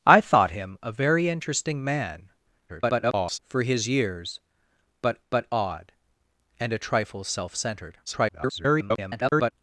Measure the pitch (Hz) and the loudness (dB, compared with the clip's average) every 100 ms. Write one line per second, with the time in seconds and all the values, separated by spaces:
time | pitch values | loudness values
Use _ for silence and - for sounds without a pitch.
0 | - 196 - 123 92 95 95 95 117 110 | 10 8 8 4 4 -2 -10 -10 -10 -2
1 | 139 165 170 170 - 143 - 143 135 143 | 2 2 0 -2 -4 -4 -4 -4 -4 -4
2 | 98 80 98 _ _ _ _ 82 117 120 | -6 -10 -18 _ _ _ _ -2 0 2
3 | - 101 87 - _ 127 123 123 110 135 | 2 0 -2 -4 _ -2 0 0 2 0
4 | 107 87 85 - _ _ _ _ _ _ | 0 -4 -12 -16 _ _ _ _ _ _
5 | 120 110 _ 120 - 117 95 80 - _ | -2 -2 _ -2 0 -2 -2 -6 -14 _
6 | _ _ _ _ _ _ 117 110 - 117 | _ _ _ _ _ _ -4 -4 0 -2
7 | 104 98 98 - 90 - 117 104 82 - | -2 -8 -8 -6 -6 -6 -6 -8 -14 -16
8 | - - 110 - 131 - 139 156 101 104 | -12 -2 -2 0 -6 -2 0 0 0 -4
9 | 95 117 127 151 120 _ | -4 -4 0 0 0 _